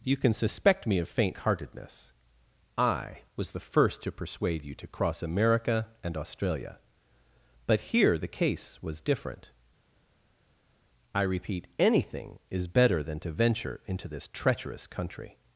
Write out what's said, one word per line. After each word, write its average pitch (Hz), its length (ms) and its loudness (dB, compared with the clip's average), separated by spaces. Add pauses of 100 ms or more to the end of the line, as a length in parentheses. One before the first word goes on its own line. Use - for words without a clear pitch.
You 135 140 0
can 117 160 4
suspect - 540 2
me 98 100 4
of 85 100 0
faint 101 300 0
heartedness. - 720 -4 (640)
I 85 460 0 (140)
was 98 160 -4
the 92 80 -6
first - 420 2
to 95 100 -4
persuade 85 540 -4
you 71 100 -8
to - 120 -14
cross - 340 -2
America 113 680 2 (140)
and 85 140 -4
Australia. 76 600 -4 (880)
But 107 140 4
here 135 360 4
the 87 120 -4
case - 520 -4
was 78 200 -6
different. - 500 -4 (1600)
I 101 80 2
repeat, 92 460 -2 (100)
anything 110 600 2 (120)
is 90 160 -2
better 98 360 4
than 76 180 -4
to 85 100 -6
venture 107 560 0
into 92 220 -4
this 71 200 -8
treacherous - 580 -2
country." - 520 -8 (160)